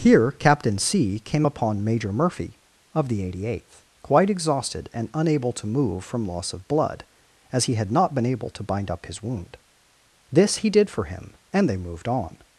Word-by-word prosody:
Here 230 - +8
Captain 145 -8 +3
C 105 - +2
came 150 +7 0
upon 110 -8 0
Major 110 -2 -1
Murphy, 175 +9 -1 0.4
of 155 -5 0
the 105 -4 -2
eighty 95 +5 -5
eighth, - - -10 0.2
quite 150 +9 +5
exhausted 155 - -1
and 115 -1 -5
unable 150 -6 +1
to 105 - -9
move 110 -6 -1
from 120 -3 -4
loss 85 -1 -5
of 90 +1 -13
blood, - - 0 0.5
as 125 -2 +3
he 130 - 0
had 110 -3 -2
not 175 -3 +4
been 125 -4 0
able 125 -1 -2
to 105 - -11
bind 100 -1 -4
up 90 0 -7
his 90 +6 -10
wound. 110 -5 -8 0.7
This 185 +9 +5
he 215 - +4
did 210 0 +6
for 110 - -4
him, 95 +4 -13 0.2
and 195 -1 +4
they - - -1
moved 85 -2 -9
on. - - -3
115 Hz, 195 wpm, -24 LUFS, 100-150 Hz, 0.7 s, Here